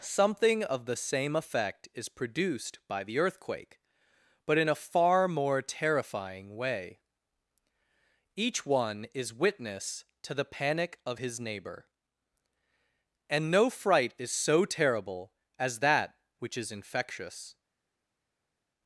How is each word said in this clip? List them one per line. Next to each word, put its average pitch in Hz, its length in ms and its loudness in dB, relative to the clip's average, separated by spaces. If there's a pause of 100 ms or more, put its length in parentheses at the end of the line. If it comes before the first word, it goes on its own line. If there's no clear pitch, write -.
Something 214 600 2
of 123 240 -4
the 120 80 0
same 143 400 -2
effect 117 580 -2
is 113 160 -8
produced 131 800 -4
by 98 160 -2
the 110 160 -2
earthquake; - 600 -4 (680)
but 156 120 4
in 160 100 4
a 151 80 2
far 180 520 4
more 139 340 0
terrifying 104 960 -2
way. 104 420 -4 (1400)
Each 226 300 -2
one 113 480 0
is 120 200 -6
witness 117 680 -4 (200)
to - 100 -10
the 135 100 -2
panic 160 640 -4
of 123 140 -6
his 120 240 -6
neighbor; 101 460 -10 (1400)
and 156 220 0
no 214 180 6
fright 156 480 2
is 123 140 -8
so 160 340 4
terrible 104 680 -2 (260)
as 123 220 -2
that 139 340 4 (240)
which - 180 -6
is 110 140 -6
infectious. - 880 -8 (1300)